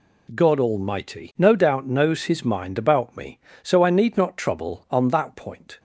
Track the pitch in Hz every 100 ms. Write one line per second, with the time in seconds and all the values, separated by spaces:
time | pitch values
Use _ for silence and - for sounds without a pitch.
0 | _ _ - 113 170 147 120 104 98 98
1 | - - 78 - 185 220 165 135 131 131
2 | 156 160 - 165 127 98 92 95 113 143
3 | 117 - 67 - _ - - 180 175 180
4 | 226 202 180 - - 82 82 85 _ 127
5 | 127 156 131 - - - - -